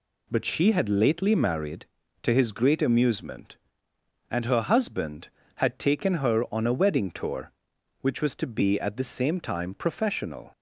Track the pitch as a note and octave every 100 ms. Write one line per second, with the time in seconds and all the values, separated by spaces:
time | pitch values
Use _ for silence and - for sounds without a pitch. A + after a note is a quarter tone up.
0 | _ _ _ A#2 - - G3 G3 G#2 G2+
1 | A#2 E3 G3 G#3+ G2+ D#2+ D2+ D#2+ - _
2 | _ _ - A#2+ A#2 G2+ B2+ D#3 C#3 A#2
3 | B2 G#2+ D2+ A#1+ - - _ _ _ _
4 | _ _ _ A#2+ A2+ B2 A2 A#3 A#3+ G2+
5 | D#2+ D2+ - _ _ - C#3 - C#3+ C#3+
6 | F#3+ E3+ C3+ A2+ - A2+ A2+ C3 G3 D3+
7 | G2 - D#2+ C2+ - _ _ _ _ _
8 | C3+ C3 D3+ - C#3+ G#2 G2+ G2+ G2+ G#2
9 | B2+ - C3 F3+ - F2 F2 - B2 -
10 | A3 - F2+ C2+ A1+ _